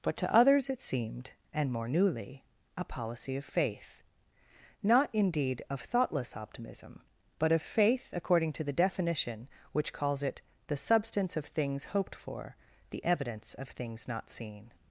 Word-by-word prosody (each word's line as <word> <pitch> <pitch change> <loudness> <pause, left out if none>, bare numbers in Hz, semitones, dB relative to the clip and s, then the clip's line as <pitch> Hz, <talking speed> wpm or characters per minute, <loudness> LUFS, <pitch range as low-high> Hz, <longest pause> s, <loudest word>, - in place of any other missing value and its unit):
But - - -2
to - - -1
others 275 +3 +7
it 265 -2 -3
seemed, 125 +1 -1 0.2
and 150 -3 0
more 115 -1 -3
newly, 135 - 0 0.3
a 180 - -2
policy 120 -2 -4
of 140 +1 -5
faith; - - -3 0.8
not, 240 +7 +5
indeed, 155 - +1
of 135 -2 -4
thoughtless 160 - 0
optimism, 110 +2 -11 0.4
but 160 +1 +2
of 165 -1 +4
faith 230 +7 +2
according 170 -3 +2
to 155 - 0
the 145 -1 -3
definition 170 - 0 0.2
which 150 0 -1
calls 145 -1 -1
it 135 - -3 0.3
"the 145 - -1
substance 205 -1 +2
of 150 - -3
things 140 -2 -2
hoped 200 -1 -2
for, - - -10 0.3
the - - -8
evidence 120 -11 0
of 135 0 -9
things 115 -2 -5
not 115 -2 -6
seen." 110 0 -6
145 Hz, 155 wpm, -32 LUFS, 125-185 Hz, 0.8 s, others